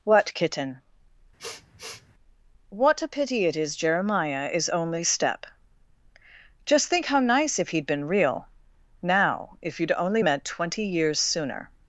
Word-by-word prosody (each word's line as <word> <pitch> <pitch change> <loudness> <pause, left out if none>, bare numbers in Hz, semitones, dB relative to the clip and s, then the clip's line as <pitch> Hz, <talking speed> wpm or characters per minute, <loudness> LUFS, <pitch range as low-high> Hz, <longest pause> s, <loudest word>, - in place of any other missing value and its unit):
"What, 210 -1 +5
kitten?" 140 -6 -4 1.9
"What 295 +9 +2
a 320 - -4
pity 260 -9 -1
it 160 -2 +1
is 155 0 -3
Jeremiah 160 -4 0
is 160 0 -1
only 165 0 -2
step! 170 - +1 1.2
Just 295 -1 +4
think 350 -2 +1
how 285 - +3
nice 270 +1 +3
if 180 - -2
he'd 160 -3 -3
been 145 -1 -2
real. 195 +6 +1 0.6
Now, 185 +2 +1
if 165 0 -8
you'd 165 - -2
only 195 +6 +1
met 145 -10 +2
twenty 170 +5 -4
years 160 -6 0
sooner..." - - -1
175 Hz, 135 wpm, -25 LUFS, 155-225 Hz, 1.9 s, What